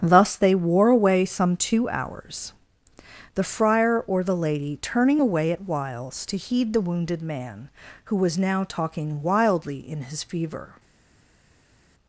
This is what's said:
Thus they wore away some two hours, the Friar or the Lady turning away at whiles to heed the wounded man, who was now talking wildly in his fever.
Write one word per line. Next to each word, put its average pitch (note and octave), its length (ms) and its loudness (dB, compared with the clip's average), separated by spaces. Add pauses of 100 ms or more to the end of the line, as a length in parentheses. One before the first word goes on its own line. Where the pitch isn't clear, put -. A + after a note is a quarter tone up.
Thus F3+ 340 6
they F#3+ 200 4
wore F3+ 320 4
away G3 380 4
some F3+ 300 0
two A3+ 320 0
hours, - 640 -10 (840)
the G3 80 0
Friar A3+ 640 2
or F#3 160 0
the F#3 120 0
Lady D3+ 460 -2
turning C4+ 400 2
away E3+ 320 2
at F3 160 -6
whiles C3+ 580 -6
to - 120 -8
heed A#3 380 -2
the A3 80 2
wounded F3 400 -4
man, B2 480 -10 (340)
who G#3+ 120 -2
was F3 200 2
now F#3+ 260 0
talking D3+ 600 -6
wildly F3 560 0
in D3+ 240 -10
his C#3+ 200 -10
fever. - 520 -8 (1300)